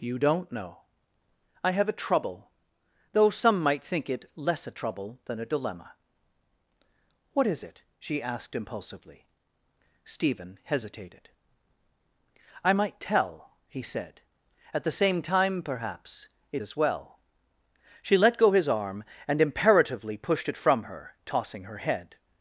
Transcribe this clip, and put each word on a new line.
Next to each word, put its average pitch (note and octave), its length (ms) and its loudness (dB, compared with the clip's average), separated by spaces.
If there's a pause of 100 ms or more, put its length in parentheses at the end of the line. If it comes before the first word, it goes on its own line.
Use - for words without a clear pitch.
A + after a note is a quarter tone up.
'You A#2+ 140 -6
don't D3+ 340 0
know: F#2+ 280 -10 (840)
I F#3 80 0
have G3 160 0
a G#3 160 -6
trouble; A2 460 -2 (640)
though G#3+ 160 6
some G#3 320 4
might D3 220 0
think E3 260 -6
it B2+ 160 -4 (100)
less D3+ 300 -2
a A#2 60 -10
trouble A#2 540 -8
than A2+ 140 -6
a A2+ 60 -6
dilemma.' A2+ 480 -6 (1400)
'What C4+ 120 2
is F3+ 180 -2
it?' - 200 -14 (160)
she D3 240 -6
asked A#2+ 320 -6
impulsively. G2+ 720 -10 (760)
Stephen G#2+ 600 -2
hesitated. A2 640 -6 (1300)
'I F#3 100 4
might G3+ 260 -2
tell,' G2 540 -2 (140)
he B2+ 160 -8
said; - 400 -2 (500)
'at D3+ 120 -2
the D#3 120 4
same F#3+ 240 4
time, F#3+ 400 0
perhaps, A#2 680 -6 (220)
it C3 120 -4
as - 160 -8
well' A#2+ 420 -2 (880)
She G3 120 4
let A3 220 6
go G#3+ 140 8
his F3+ 160 4
arm G#2 360 -2 (220)
and D3 160 2
imperatively D3 720 4
pushed - 320 -2
it A2 80 -4
from B2+ 280 2
her, D#2 320 -14 (100)
tossing A2 380 -2
her G#2 140 -12
head. B2+ 400 -6 (220)